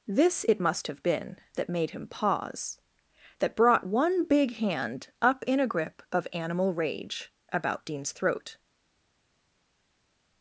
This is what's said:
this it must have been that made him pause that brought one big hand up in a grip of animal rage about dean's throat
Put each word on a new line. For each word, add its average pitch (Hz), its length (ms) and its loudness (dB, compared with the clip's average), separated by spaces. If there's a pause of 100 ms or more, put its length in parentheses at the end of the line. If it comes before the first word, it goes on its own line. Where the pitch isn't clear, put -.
this 285 400 2
it 208 140 2
must 170 260 0
have 139 160 -8
been - 340 -2 (180)
that - 140 -2
made 170 220 -2
him - 160 -10
pause - 720 -4 (580)
that - 160 0
brought 226 320 4
one 320 380 2
big 285 320 4
hand 139 500 -2 (160)
up 262 240 2
in 269 120 2
a 262 80 2
grip 170 460 -4
of 180 220 0
animal 170 400 0
rage - 580 -6 (180)
about - 360 -2
dean's 143 260 -6
throat - 460 -4 (1800)